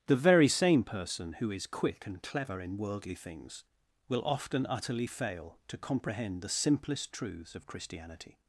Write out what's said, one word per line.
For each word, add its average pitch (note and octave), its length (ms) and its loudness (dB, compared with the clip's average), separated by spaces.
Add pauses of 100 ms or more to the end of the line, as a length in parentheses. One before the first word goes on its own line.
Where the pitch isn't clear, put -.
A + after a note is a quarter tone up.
The C#3+ 80 8
very D#3 320 8
same D#3+ 360 6
person F2+ 500 -6
who A2 180 -2
is F#2+ 160 -6
quick - 380 -2
and F#2+ 160 -8
clever C3+ 380 -6
in F#2 180 -6
worldly G2+ 380 -4
things, D#2 480 -14 (480)
will A#2+ 140 0
often C#3 420 -2
utterly A#2+ 400 -4
fail F2+ 520 -8 (100)
to - 100 -12
comprehend G#2+ 640 -4
the G2+ 60 -8
simplest - 640 0
truths E2+ 420 -8
of - 140 -12
Christianity. E2 720 -12 (100)